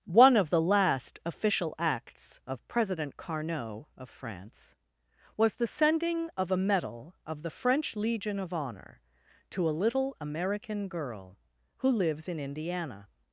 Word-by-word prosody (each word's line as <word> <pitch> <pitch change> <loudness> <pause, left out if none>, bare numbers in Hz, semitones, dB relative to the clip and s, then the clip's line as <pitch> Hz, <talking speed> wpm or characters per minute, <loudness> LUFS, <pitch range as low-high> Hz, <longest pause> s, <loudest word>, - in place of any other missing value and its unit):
One 245 +8 +10
of 195 -8 +4
the 165 0 +4
last 185 -7 +2
official 170 -3 0
acts 160 -7 -3
of 130 -2 -7
President 185 - -1
Carnot, 155 -8 -5
of 130 -1 -12
France, 105 -4 -12 0.6
was 220 0 +3
the 235 - 0
sending 330 +4 +2
of 185 0 -1
a 185 - +3
medal 185 - -1
of 155 -1 -7
the 165 - -4
French 255 - +1
Legion 210 -2 -1
of 185 -2 -5
Honor 135 - -6 0.5
to 175 -4 0
a - - +1
little 250 - +1
American 200 +7 -3
girl 115 - -7 0.4
who 265 - +3
lives 165 - +1
in 170 -3 -4
Indiana. 145 - -5
175 Hz, 145 wpm, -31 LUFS, 150-210 Hz, 0.6 s, One